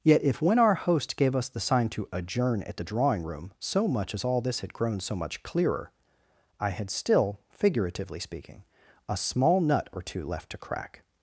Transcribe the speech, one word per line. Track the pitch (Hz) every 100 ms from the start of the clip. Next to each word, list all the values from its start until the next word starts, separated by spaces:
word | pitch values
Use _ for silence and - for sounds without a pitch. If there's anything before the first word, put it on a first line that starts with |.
Yet | 156 151
if | 147 120
when | 165 233
our | 226
host | 185 - 165 -
gave | - 135
us | 131 123
the | 113
sign | - 127 113
to | - -
adjourn | 92 87 120 123 110
at | - -
the |
drawing | 90 107 139 101
room | 82 73 87 _
so | - 190 214
much | 120 95
as | 98
all | 123 127
this | 123 -
had | -
grown | - 117 101
so | -
much | 92 80 -
clearer, | - 165 170 73 - _ _ _ _ _ _ _
I | 104
had | 92 101
still, | - - 202 101 104 _
figuratively | _ 208 135 90 87 95 82
speaking, | - 82 - - - _ _ _ -
a | 104
small | - 127 135 185
nut | 156 131 -
or | 90
two | - 92
left | 76 80 -
to | -
crack. | - - - - _ _